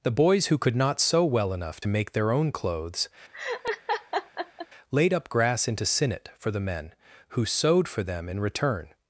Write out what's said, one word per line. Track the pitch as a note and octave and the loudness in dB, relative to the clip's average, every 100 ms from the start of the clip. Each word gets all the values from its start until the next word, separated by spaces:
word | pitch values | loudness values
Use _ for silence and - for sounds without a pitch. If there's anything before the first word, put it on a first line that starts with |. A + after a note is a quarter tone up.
The | C3 | 0
boys | A2+ E3 G3+ - | 4 4 4 2
who | D3+ | 2
could | C3 | 2
not | A#2+ C3+ C#3+ | 2 0 0
sew | - E3 | 2 4
well | F3 A#2 G2 | 4 2 0
enough | F#2 E2+ - | -2 -6 -4
to | G#2 | 0
make | G#2 G#2+ | 0 0
their | A2 G#2+ | 0 2
own | B2+ D#3 | 2 0
clothes, | - F#2+ E2 E2 - - - - - C5 A#4 A#4+ G#4+ - G#4+ - F#4 - - F#4 - F4 - _ | -2 -2 -2 -4 -6 -8 -8 -20 -12 -8 -6 -6 -6 -4 -6 -4 -6 -6 -12 -12 -12 -20 -20 _
laid | C3 F3+ | 2 2
up | F3 - | 0 -2
grass | A#2+ A#2 A#2+ - | 2 2 0 -2
into | A2 G#2+ | -2 -2
sinnet | - C#3 F#2+ - - | 0 -2 -2 -10 -8
for | A2+ | -4
the | G2+ | -2
men, | F#2+ E2+ D#2 _ _ - _ | -4 -6 -10 _ _ -20 _
who | - G#2+ | -4 -2
sewed | - D3+ F3+ E3+ | 0 2 2 2
for | - | -4
them | F#2 F2 F2 | -4 -4 -6
in | F#2+ | -2
return. | G2+ - C#3+ G2 D2+ _ | -2 0 -2 -2 -8 _